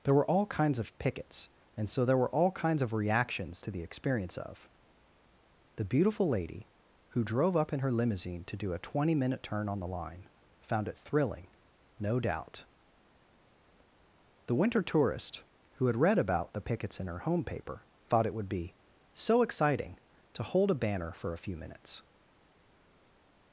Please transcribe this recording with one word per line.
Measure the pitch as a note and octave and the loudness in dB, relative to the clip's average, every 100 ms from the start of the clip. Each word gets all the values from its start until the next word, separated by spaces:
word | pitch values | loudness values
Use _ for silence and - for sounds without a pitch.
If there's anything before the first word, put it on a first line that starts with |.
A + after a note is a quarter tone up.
There | - | 6
were | C#3 | 4
all | C#3 F3+ G#3 | 6 2 2
kinds | - D3+ A#2+ | 2 2 2
of | G#2 _ | -4 _
pickets | C3+ - - - - _ _ - | -2 -2 -6 -6 -6 _ _ -6
and | G#2 | -2
so | - | 2
there | B2 C3 | 4 4
were | B2 | 4
all | C#3+ F3+ | 4 2
kinds | F3+ D#3+ D#3 | 2 0 2
of | B2 | 0
reactions | A2 G#2 A2 B2 - F#2+ F2 | 0 2 2 2 -4 -6 -6
to | - | -6
the | F#2 | -6
experience | E2 - C#3 B2 F2+ - | -8 -6 -2 -2 -2 -8
of. | - - - _ _ _ _ _ _ _ _ _ _ - | -10 -14 -20 _ _ _ _ _ _ _ _ _ _ -8
The | |
beautiful | G2 C3 G3 G#3+ F3+ | 0 4 4 2 0
lady, | G#2+ E2+ G2+ - _ _ _ _ | 0 -2 -10 -16 _ _ _ _
who | A#2+ | -2
drove | G#2+ A2+ F3 | 0 2 2
up | F3 D3+ | 2 0
in | C#3+ | 0
her | C3+ | 0
limousine | A#2 A#2+ G2 F2+ F2 | 2 2 0 -4 -8
to | F2 G2+ | -8 -6
do | G2+ | -4
a | E2+ | -4
twenty | - C#3+ D#3 | -4 0 2
minute | D#3 B2+ C3 | 2 0 -2
turn | - G#2+ G#2 | -4 -4 -2
on | G2+ | -4
the | F2+ | -4
line, | F2+ D#2+ F2+ - _ _ _ | -6 -8 -12 -18 _ _ _
found | - A2+ G2 | -4 -2 -2
it | - | -8
thrilling, | - D3 B2+ E2 F#2 _ _ _ _ - | -2 0 0 -2 -14 _ _ _ _ -6
no | G2+ B2 | -2 0
doubt. | A2+ E2 - - - _ _ _ _ _ _ _ _ _ _ _ _ _ _ _ _ _ - | 0 -2 -6 -16 -20 _ _ _ _ _ _ _ _ _ _ _ _ _ _ _ _ _ -2
The | |
winter | B2 A3 A3+ | 2 4 2
tourist | F3 D#3+ B2 C2+ - - - _ _ | 2 4 4 2 -6 -10 -18 _ _
who | - B2+ | 0 0
had | A2+ | 4
read | E3+ G#3+ | 4 4
about | G2+ F2 - | 2 0 0
the | G#2 | -6
pickets | - A#2 - - | -4 -4 -4 -6
in | F#2 | -6
her | F2 | -4
home | D#3 F3 | -2 -2
paper | C3 F2 - - - _ _ | -2 -8 -8 -12 -14 _ _
thought | A#2 A2 | 2 2
it | |
would | A2 G2 | -2 -6
be | G2 E2+ _ _ _ _ | -6 -6 _ _ _ _
"so | - - A#3 | -6 2 4
exciting" | A3+ - D3+ C3+ - - _ _ _ | 4 2 2 2 -4 -12 _ _ _
to | - | -10
hold | A#2 F3+ G3 | 0 2 2
a | D3+ | 2
banner | A2 G2 E2 | 0 -2 -4
for | - F#2+ | -6 -6
a | E2 | -6
few | - | -8
minutes. | E2 D#2+ E2 - - _ _ _ _ _ _ _ _ _ _ _ _ _ _ _ | -8 -10 -12 -10 -12 _ _ _ _ _ _ _ _ _ _ _ _ _ _ _